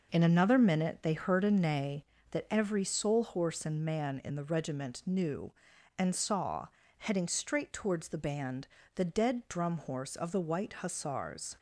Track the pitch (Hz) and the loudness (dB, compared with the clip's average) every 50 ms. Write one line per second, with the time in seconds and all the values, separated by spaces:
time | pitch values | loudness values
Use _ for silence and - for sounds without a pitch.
0 | _ _ - 165 170 165 170 175 180 196 254 269 240 190 156 156 160 165 - - | _ _ 4 6 8 8 8 8 8 6 8 8 8 6 6 4 2 -2 -4 -2
1 | - 160 160 - - - 180 185 196 208 208 196 175 156 151 139 139 139 143 147 | 0 0 0 0 2 2 2 4 4 4 4 4 4 2 2 0 0 -2 -6 -8
2 | - _ _ _ _ _ - - - _ 208 220 214 202 214 202 190 - - - | -10 _ _ _ _ _ -6 -6 -4 _ 0 0 0 0 0 -2 -2 -2 -2 -2
3 | - 208 220 233 226 - - 180 170 165 160 - - 156 156 151 160 160 156 156 | 0 2 2 2 2 0 -2 0 0 0 -2 -4 -6 -4 -4 -2 -2 -2 -2 -2
4 | 147 143 135 135 - - 139 147 143 143 165 160 156 165 151 139 139 123 123 - | -2 -4 -6 -6 -6 -8 -8 -8 -4 -2 -2 -2 -2 -2 -6 -4 -6 -8 -8 -8
5 | - 185 185 190 180 151 135 82 90 - _ _ _ - - - - _ _ - | -6 -2 -2 0 0 0 -2 -4 -8 -10 _ _ _ -20 -20 -20 -20 _ _ -2
6 | 185 185 180 - - - 214 190 151 101 78 73 - - _ _ _ _ _ _ | -2 0 0 -2 -2 0 0 -2 -2 -4 -4 -6 -8 -10 _ _ _ _ _ _
7 | - - 208 190 175 175 - - - - - 294 285 - - - - 208 180 165 | -4 -2 0 0 0 0 -2 -4 -2 -2 -4 -4 -4 -4 -12 -6 -2 -2 -2 -2
8 | - - - 156 147 147 143 143 139 127 127 131 139 - - - - _ _ - | -4 -8 -8 -6 -4 -4 -4 -4 -4 -4 -6 -6 -8 -12 -20 -20 -20 _ _ -2
9 | 185 170 - - 220 247 254 240 - _ - 175 170 175 170 160 - - 131 127 | -2 0 2 2 2 2 0 -2 -6 _ -4 -2 -2 0 -2 -4 -4 -6 -6 -6
10 | 131 135 - - 165 170 185 196 170 156 160 180 214 220 - - - 180 - - | -6 -6 -6 -6 -6 -2 -2 -2 -2 0 -2 -4 -4 -6 -8 -8 -8 -6 -6 -6
11 | - 151 135 113 90 78 - - - - - - | -6 -4 -4 -4 -4 -6 -8 -10 -10 -12 -12 -12